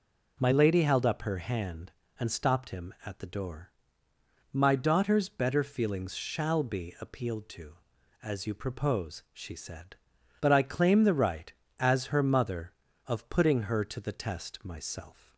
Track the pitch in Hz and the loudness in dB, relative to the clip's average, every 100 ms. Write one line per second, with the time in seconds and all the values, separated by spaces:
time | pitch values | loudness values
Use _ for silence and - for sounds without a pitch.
0 | _ _ _ _ 127 135 151 175 151 135 | _ _ _ _ 2 6 6 6 4 4
1 | 120 - 110 92 98 117 95 80 90 _ | 2 0 -4 -4 -2 -2 -2 -6 -14 _
2 | _ - 117 - 135 127 - 92 87 - | _ -6 -6 -2 0 0 -2 -10 -10 -12
3 | - - 92 101 92 82 87 _ _ _ | -14 -10 -8 -6 -6 -8 -14 _ _ _
4 | _ _ _ _ _ 135 139 139 147 170 | _ _ _ _ _ 2 2 4 4 2
5 | 202 214 185 - 127 143 131 - 110 95 | 4 2 0 -2 0 0 -2 -2 -2 -2
6 | 92 - - - 156 165 127 101 85 - | -6 -8 -8 -4 0 0 0 -4 -6 -12
7 | 107 - 120 110 104 - 76 78 _ _ | -14 -6 -4 -6 -8 -16 -16 -18 _ _
8 | _ _ 110 98 - 104 131 - 147 113 | _ _ -8 -6 -6 -4 -6 -2 0 0
9 | 80 - _ - - 85 - 80 87 - | -2 -12 _ -16 -12 -12 -12 -14 -16 -20
10 | _ _ _ _ 147 139 135 - 175 208 | _ _ _ _ 4 4 2 2 4 6
11 | 214 156 104 80 - _ _ - 131 131 | 4 4 2 0 -14 _ _ -2 2 2
12 | - 147 135 131 113 87 85 _ _ _ | 0 0 2 2 0 -4 -8 _ _ _
13 | - 113 _ - 156 127 98 110 104 - | -6 -6 _ 2 4 2 0 -2 -2 -6
14 | 104 - 117 87 - - 92 80 - - | -8 -8 -6 -6 -10 -12 -12 -10 -10 -12
15 | - _ _ | -14 _ _